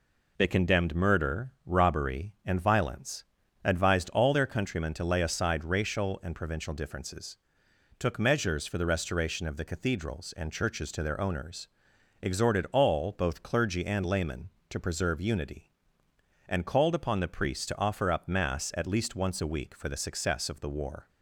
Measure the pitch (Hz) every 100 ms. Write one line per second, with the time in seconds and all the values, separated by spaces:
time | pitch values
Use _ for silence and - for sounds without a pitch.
0 | _ _ _ - 98 98 87 90 87 78
1 | 98 98 73 82 131 _ - 90 90 78
2 | 67 65 98 _ - 90 98 107 73 -
3 | - - _ _ _ _ - 87 95 92
4 | 80 - 131 147 135 110 98 85 80 76
5 | 85 90 82 - 87 80 78 95 107 -
6 | 98 95 90 78 80 80 92 76 76 67
7 | - 73 - - _ _ _ _ _ _
8 | 123 - 113 147 98 76 - 85 85 82
9 | - 87 80 - 82 73 80 85 127 117
10 | 73 64 - - 78 - 113 - 76 -
11 | 78 - 98 78 78 - - _ _ _
12 | _ _ 101 92 117 101 - 131 135 76
13 | 85 - 87 78 - 120 117 87 87 104
14 | 90 98 82 64 80 _ _ - 90 82
15 | 90 80 101 107 69 78 _ _ _ _
16 | _ _ _ _ - 92 87 131 160 151
17 | - 101 87 - 73 - - - 104 -
18 | 95 80 - 92 73 67 - 87 87 110
19 | 110 92 92 87 80 78 62 - 78 69
20 | - - 101 69 - - 73 73 69 -
21 | _ _